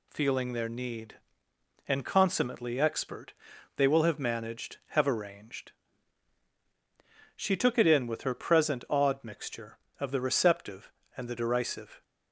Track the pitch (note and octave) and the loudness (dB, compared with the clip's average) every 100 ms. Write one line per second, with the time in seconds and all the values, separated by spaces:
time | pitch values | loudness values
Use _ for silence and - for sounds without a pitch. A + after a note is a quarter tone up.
0 | _ - C#3 C3 B2 A#2+ A2+ A#2 B2 A#2 | _ -2 0 0 -2 -4 -4 -4 -6 -8
1 | A2 - _ _ _ _ _ _ - C#3 | -10 -18 _ _ _ _ _ _ -4 -4
2 | - F#3+ F#3+ - B2+ B2+ A#2+ B2 D3+ - | 2 4 4 2 -4 -4 -4 0 0 0
3 | - G#2+ C3+ _ - - - - C#3 D#3+ | -8 -12 -14 _ -20 -20 -18 0 4 4
4 | D#3+ C#3+ B2 A#2 A2+ A2+ - - _ D#3+ | 2 0 -2 -2 -6 -8 -12 -16 _ 2
5 | C#3+ A2+ G2+ G2+ A2 - - _ _ _ | 2 0 -6 -14 -16 -18 -18 _ _ _
6 | _ _ _ _ _ _ _ _ _ _ | _ _ _ _ _ _ _ _ _ _
7 | _ _ - - - F#3+ B3 A#3 F3 D3+ | _ _ -20 -12 -4 2 2 4 4 4
8 | A#2+ A2+ C3+ B2 - E3 D3+ B2 - C#3+ | 2 -4 -4 -4 4 4 4 -4 -2 2
9 | C#3+ C3+ A2+ G#2 - - A2 - _ _ | 2 0 -10 -12 -12 -12 -14 -18 _ _
10 | C#3 C3 B2+ - F3 E3 - G2 - _ | -4 -2 0 4 4 2 -4 -12 -16 _
11 | _ - A#2+ A#2 A#2 B2 A#2+ - G#2+ - | _ -10 -8 -4 0 0 -2 -8 -12 -20
12 | _ _ _ | _ _ _